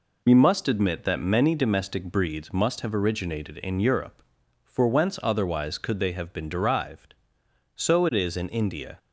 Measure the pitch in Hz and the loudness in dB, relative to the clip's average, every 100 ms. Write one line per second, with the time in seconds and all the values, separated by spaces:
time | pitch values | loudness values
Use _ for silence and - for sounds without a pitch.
0 | _ _ - 123 147 202 - 107 98 82 | _ _ 6 8 8 4 -2 0 0 0
1 | - 80 87 110 151 156 120 98 92 98 | -2 -2 2 2 2 2 0 0 -2 -8
2 | 90 98 87 78 - 95 110 - 113 104 | -2 0 0 -4 -6 -2 -2 -2 -6 -2
3 | 104 107 90 78 76 76 95 92 113 117 | -2 -2 -6 -6 -8 -10 -4 0 2 0
4 | - _ _ _ _ _ _ - 120 131 | -4 _ _ _ _ _ _ 0 2 2
5 | 185 - 113 107 92 80 76 - - 101 | 0 -2 -2 0 0 -2 -4 -6 -6 -2
6 | 95 90 87 - 78 87 107 127 71 73 | -2 -4 -8 -8 -6 -2 -2 -2 -6 -14
7 | _ _ _ _ _ _ _ - - 175 | _ _ _ _ _ _ _ -8 0 2
8 | 175 113 90 87 90 139 104 80 65 - | 2 0 0 -2 -4 -2 -2 -4 -12 -16
9 | _ | _